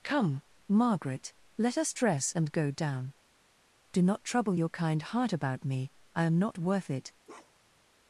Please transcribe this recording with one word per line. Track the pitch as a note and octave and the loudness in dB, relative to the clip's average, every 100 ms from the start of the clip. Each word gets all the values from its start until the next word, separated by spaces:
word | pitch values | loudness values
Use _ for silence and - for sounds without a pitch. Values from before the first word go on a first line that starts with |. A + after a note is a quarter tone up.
Come, | - C#4+ F#3 C3+ _ _ - | 0 2 2 0 _ _ 2
Margaret, | G3+ B3 F#3+ C#3 C3 - _ - - | 4 4 2 -2 -6 -10 _ -14 -2
let | A#3 D#4 | 0 0
us | D#4 | -2
dress | - A#3 D3 - | 0 2 2 0
and | E3+ D#3 | 0 0
go | E3+ D3 | 0 -2
down. | C#3 D#3 C3 C3 - _ _ _ _ _ _ _ | -2 -4 -4 -8 -12 _ _ _ _ _ _ _
Do | F#3+ | 2
not | F3+ G3+ | 2 2
trouble | - B3 G#3+ | -2 0 0
your | F3 E3 | 0 0
kind | - E3 D#3 | 0 0 0
heart | - A#3 B3 | -2 -2 0
about | D#3+ C#3 C3 | 0 -2 -2
me: | C#3 C3 C3 - - | -4 -4 -4 -10 -10
I | - | -2
am | E3 E3 | 2 2
not | G#3 - | 2 -2
worth | E3+ G3 - | -2 -2 -2
it." | C3 - _ - - - _ _ _ _ _ | -6 -8 _ -20 -20 -20 _ _ _ _ _